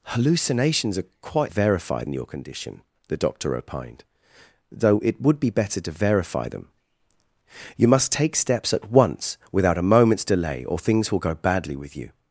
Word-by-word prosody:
"Hallucinations 135 - +1
are 95 - -4 0.2
quite 150 -1 -2
verify 100 - -1
in 70 - -8
your 65 -2 -7
condition," 65 - -12 0.3
the - - -4
doctor 65 - -3
opined, - - -11 0.7
"though 105 -2 +3
it 115 - -2
would 145 +3 +3
be 130 -5 0
better 105 -3 -2
to 85 - -8
verify 85 -8 -1
them... - - -14 1.1
you 120 - +4
must 135 +1 +4
take 155 +1 +1
steps 125 -3 +1
at 110 - -3
once, 130 -2 +3 0.2
without 90 -3 +2
a - - -3
moment's 110 +1 +5
delay, 80 -10 -2
or - - -4
things 110 -1 0
will 100 - 0
go 80 -1 -3
badly 80 -3 -2
with 70 +1 -14
you." - - -12
105 Hz, 170 wpm, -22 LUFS, 80-120 Hz, 1.1 s, moment's